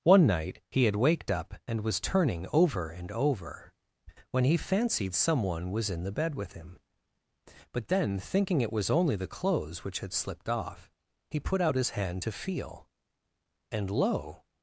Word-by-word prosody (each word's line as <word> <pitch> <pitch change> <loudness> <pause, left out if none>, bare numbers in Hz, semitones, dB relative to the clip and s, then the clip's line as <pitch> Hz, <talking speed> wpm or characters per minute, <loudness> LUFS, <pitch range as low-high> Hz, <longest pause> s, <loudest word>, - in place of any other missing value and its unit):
One 185 0 +10
night 90 - 0
he 130 -2 +4
had 105 -2 +3
waked 150 +10 +2
up 85 -4 -2
and 115 -2 -2
was 110 -2 0
turning 125 - +1
over 145 - +3
and 90 +3 -10
over, 115 - -2 0.6
when 130 -1 +3
he 160 +6 +5
fancied 190 - 0
some 140 - +4
one 90 -1 -3
was 105 -1 -1
in 85 -2 -4
the 95 - -3
bed 155 +9 -1
with 100 -9 -7
him; 85 +1 -15 0.9
but 125 -2 -4
then, 180 - +1
thinking 185 - +1
it 115 -2 -2
was 105 -3 0
only 165 -7 +3
the 95 -1 -4
clothes 90 - -2
which - - -4
had - - -8
slipped - - -3
off, - - -4 0.4
he 150 - -2
put 190 +6 -1
out 160 -5 +3
his 130 -2 +2
hand 95 -2 -3
to 110 - -2
feel, 180 - -6 0.9
and, 100 -3 -2
lo! - - -1
110 Hz, 180 wpm, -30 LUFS, -, 0.9 s, One